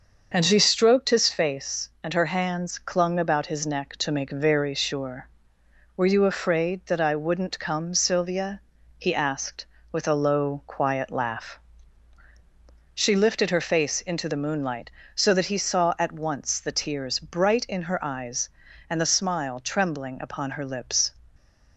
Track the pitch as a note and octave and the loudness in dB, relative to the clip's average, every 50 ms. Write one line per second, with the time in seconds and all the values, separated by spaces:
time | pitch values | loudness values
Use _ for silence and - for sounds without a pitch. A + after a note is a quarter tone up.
0 | _ _ _ _ _ _ - F#3 E3 F3 G#3 G#3 - - - - A3+ A3+ A#3+ C4 | _ _ _ _ _ _ 2 2 4 6 6 6 6 4 4 6 8 8 8 6
1 | - - A#3+ A3+ - - - - E3 D3 C#3 C3+ - - - - - - _ _ | 6 4 2 4 4 2 2 2 0 0 0 -4 -8 -8 -8 -8 -8 -10 _ _
2 | - D#3+ E3 E3+ E3+ D3+ F3 F#3 F#3 F#3 F3+ F3 F3+ F3 - - - - - F#3 | -8 -2 0 2 2 2 0 0 0 0 -2 -4 -4 -6 -8 -10 -12 -2 2 2
3 | F3 E3+ F3 F3 E3+ - D#3 D3 D3 - D#3+ D3 D#3 D3+ D3 C#3 C#3 - - - | 2 4 4 2 2 4 2 2 2 -2 -4 -4 -2 -2 -2 -4 -4 -6 -8 -6
4 | - E3 D3+ C#3+ C#3 - C#3+ C#3 D3 D#3 D3+ D3 C#3+ C#3+ C#3 - - - D3 C#3 | -4 -2 0 -2 -2 -4 -4 2 2 4 4 4 2 -2 -2 -4 -4 -4 -4 -4
5 | C3+ C3 B2 C3 - - _ _ _ _ _ _ _ _ _ - - _ _ - | -6 -6 -8 -12 -16 -20 _ _ _ _ _ _ _ _ _ -20 -20 _ _ 0
6 | F#3 F#3+ G3 G3+ G3 G3 F#3 - - F#3 E3+ D#3+ E3 F3 F#3+ F#3 _ - F3+ E3 | 2 4 6 6 4 4 2 0 0 2 2 2 2 0 -2 -6 _ -2 0 2
7 | D#3+ D3+ D3+ D3+ D3+ E3 F3 F3+ F#3 F3+ - - - - D#3 D#3 E3 E3+ F3 - | 2 2 0 0 0 -2 0 0 -2 -6 -6 -8 -4 -4 -2 -2 -2 -2 -2 -2
8 | - - F#3 F3 F3 F3+ F3+ F#3+ F#3+ G3 G3+ G3+ _ _ _ _ - - - - | 0 2 2 0 0 -2 -4 -4 -4 -6 -8 -12 _ _ _ _ -20 -20 -20 -4
9 | - F#3 - C#3+ D3 C#3 C3+ - - - - - - _ - - - - - D#3+ | -2 -2 0 2 0 0 -2 -4 -8 -10 -10 -16 -20 _ -20 -20 -16 -6 -6 -4
10 | - D#3+ D3+ D3 C#3+ C#3+ D3 D3 C#3+ C#3+ C#3+ C#3+ - - - - C#3+ C3+ C3+ C3 | 0 0 0 2 2 2 2 2 0 -2 -4 -6 -10 -14 -4 -2 0 0 0 -2
11 | C3 - - C3 B2 A#2 A2+ - - - - - _ - - - - - _ _ | -4 -4 -4 -4 -2 -2 -4 -6 -10 -14 -18 -20 _ -20 -20 -20 -20 -20 _ _
12 | - - - - - - - - - _ _ _ - - - - _ _ _ - | -20 -20 -20 -20 -20 -20 -20 -20 -20 _ _ _ -20 -20 -20 -20 _ _ _ -2
13 | - - G3+ G3 G#3 A3+ A3 - G#3+ F3+ F#3 E3 - - F3+ E3 D3+ C#3 - - | 2 2 4 4 4 2 2 2 0 2 2 0 0 2 2 2 2 0 -2 -6
14 | - F#3 E3+ D#3+ - D#3 D#3 C#3+ C#3+ D3 D#3 D3+ C#3 C3 B2 A#2 - - - - | -4 -4 -6 -4 -4 -4 -4 -2 -2 -2 -2 -2 -2 -4 -6 -6 -10 -16 -20 -20
15 | - - - - - G#3+ F#3 F#3 F3+ - G3+ F#3+ - - - F3+ F3 E3+ - - | -20 -10 -4 0 2 4 4 4 2 0 -2 -4 -2 0 2 2 2 2 2 0
16 | E3+ E3 E3 D#3 D#3 D#3 D3 B2 - - - - - D3+ - - - D#3 D3 C#3 | -2 -2 -2 -6 -4 -4 -4 -4 -4 -6 -6 -4 -6 -4 -4 -4 -4 -4 -6 -6
17 | C3+ B2+ - - D#3+ - - E3+ F#3 G#3 A3 B3 - - G3+ F#3 E3+ E3 F#3 - | -4 -4 -6 -6 -6 -6 -2 2 2 2 2 2 0 -4 -6 -6 -4 -4 -4 -4
18 | - D3 C3 C3 B2+ A#2+ B2 - - - _ - - - - - - _ E3+ D#3+ | -4 -4 -6 -6 -8 -8 -6 -6 -8 -8 _ -20 -20 -20 -20 -20 -8 _ -2 0
19 | E3 E3 - - G3 F#3 F3+ E3 C#3+ C3+ B2 B2+ - - - G3+ G3 F3 D3+ C#3+ | 2 2 2 0 0 0 -2 -2 -2 -4 -6 -6 -8 -4 0 0 0 0 0 -4
20 | C3+ C3 C3 - C#3+ - - - C#3+ C3+ C#3 D3+ C#3+ C3 C3+ B2 A#2 - - - | -6 -8 -8 -10 -10 -10 -8 -6 -6 -6 -6 -8 -8 -6 -8 -8 -6 -2 0 0
21 | - - - - - - _ _ _ _ _ _ _ _ _ | 0 0 -2 -12 -20 -20 _ _ _ _ _ _ _ _ _